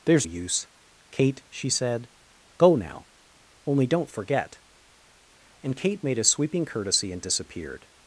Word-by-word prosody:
"There's 160 - +5
use, 85 +2 -3 0.4
Kate," 135 0 0
she 135 - -6
said; 120 -1 0 0.5
"go - - +8
now, - - -8 0.6
only 140 -3 +2
don't 165 +2 -1
forget." - - -4 1.0
And 130 -1 -5
Kate 190 +5 -2
made 130 -4 -2
a 110 - -1
sweeping 155 +7 +4
courtesy 100 -6 0
and 90 - -10
disappeared. - - -4
130 Hz, 135 wpm, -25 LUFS, 110-150 Hz, 1.0 s, go